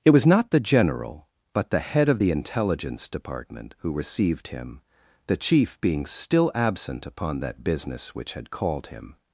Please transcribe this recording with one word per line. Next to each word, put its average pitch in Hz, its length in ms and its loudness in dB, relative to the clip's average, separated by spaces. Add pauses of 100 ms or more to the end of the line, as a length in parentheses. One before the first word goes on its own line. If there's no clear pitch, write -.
It 156 80 8
was 143 160 6
not 190 260 6
the 156 100 4
general, 71 640 0 (260)
but - 180 -2
the 82 80 2
head 147 280 2
of 123 140 2
the 95 120 4
Intelligence 78 800 -4
Department 57 680 -10
who 82 160 -4
received 80 560 -2
him, 62 320 -12 (460)
the 98 100 0
chief - 420 2
being 76 260 0
still - 480 0
absent 101 520 -4
upon 76 340 -6
that 65 240 -8
business 71 500 -4
which - 200 -10
had - 180 -12
called 78 360 -4
him. 53 280 -16 (200)